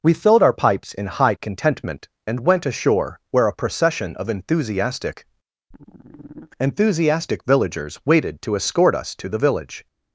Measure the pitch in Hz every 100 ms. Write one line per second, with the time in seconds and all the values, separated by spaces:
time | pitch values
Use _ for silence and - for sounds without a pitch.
0 | 160 160 208 226 156 - 117 98 - -
1 | 98 - 127 104 110 95 156 139 87 76
2 | - _ - 120 131 185 151 - 139 101
3 | 71 - _ 127 110 - 113 - 165 -
4 | 92 - 98 101 - 165 113 95 110 131
5 | 78 - _ _ _ _ _ - - -
6 | - - - - - _ 135 131 214 165
7 | 156 104 - 101 - 135 95 78 76 -
8 | - 165 85 78 - 101 - - 175 69
9 | 62 - 98 107 139 95 73 - _ _
10 | _